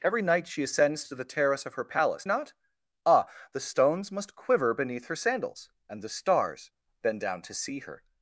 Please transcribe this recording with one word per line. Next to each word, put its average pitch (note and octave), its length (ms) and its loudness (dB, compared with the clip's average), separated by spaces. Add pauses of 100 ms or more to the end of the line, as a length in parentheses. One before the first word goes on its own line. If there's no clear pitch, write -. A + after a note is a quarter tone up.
Every G#3+ 200 2
night E3 260 2
she - 160 -4
ascends D3 440 0
to C#3 80 -12
the B2+ 100 -8
terrace C#3 400 0
of C3 100 -12
her B2+ 80 -4
palace, C#3+ 420 0
not? B3+ 300 -4 (500)
Ah! D#3 240 6 (240)
the - 80 -6
stones D#3+ 500 2
must G3 260 -10
quiver B2+ 380 2
beneath B2 320 -4
her D#3+ 100 -6
sandals, - 540 -4 (180)
and G#2 140 -12
the A2 60 -10
stars G#2+ 640 0 (320)
bend G#2+ 180 0
down F#2 220 -4
to - 120 -16
see - 260 -8
her!" - 220 -14 (200)